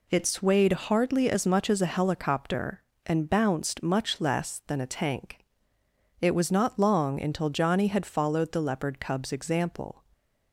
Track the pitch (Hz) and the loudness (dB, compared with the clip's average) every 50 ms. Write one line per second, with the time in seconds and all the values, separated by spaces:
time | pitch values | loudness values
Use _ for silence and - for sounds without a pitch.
0 | _ _ - 175 170 - - - 190 190 196 202 196 190 180 175 - - 214 220 | _ _ -2 0 0 -2 -6 0 2 2 4 6 4 4 2 0 0 0 2 2
1 | 247 254 269 262 254 240 - 202 - 185 180 196 - - 208 196 185 165 - 185 | 2 2 2 0 2 2 0 2 2 2 2 2 2 2 0 0 0 -2 0 0
2 | 185 190 175 - - - 139 135 - - - 165 - - - - _ _ _ _ | 0 0 0 -2 -2 -2 -2 -2 -2 -6 -6 -4 -4 -6 -8 -12 _ _ _ _
3 | _ - 170 160 156 156 185 208 226 208 175 156 - - - - - 165 185 220 | _ 0 0 0 2 2 2 2 4 2 2 0 -2 -6 -8 -4 -2 0 0 0
4 | 226 - - - 170 143 120 123 - - - - _ - 147 139 127 131 - - | 0 -2 -4 -2 0 0 0 0 -2 -6 -12 -14 _ -6 -4 -4 -4 -6 -4 -4
5 | - 147 131 - - _ - _ _ _ _ _ _ _ _ _ _ _ _ _ | -2 -2 -2 -4 -8 _ -20 _ _ _ _ _ _ _ _ _ _ _ _ _
6 | _ _ _ _ 170 175 165 170 170 - 185 196 214 - - - 196 208 214 170 | _ _ _ _ 0 2 2 2 0 2 2 2 2 0 2 2 2 4 4 2
7 | 147 135 139 143 - 151 147 - 160 151 143 - 165 165 180 190 202 202 202 202 | 2 0 -2 -4 -4 -4 -4 -2 -4 -2 0 0 2 2 2 2 2 2 0 -2
8 | 175 - - 156 151 151 151 160 165 160 - 170 156 139 131 - - 139 139 - | -4 -2 -2 -2 0 0 0 0 -2 -2 -2 -2 -2 -2 -4 -2 -4 -6 -6 -6
9 | - - 135 135 131 - 147 135 - - 160 170 175 170 - - - - - - | -6 -6 -6 -6 -4 -6 -8 -8 -4 -2 -2 0 -2 -2 -6 -10 -12 -12 -14 -18
10 | _ _ _ _ _ _ _ _ _ _ | _ _ _ _ _ _ _ _ _ _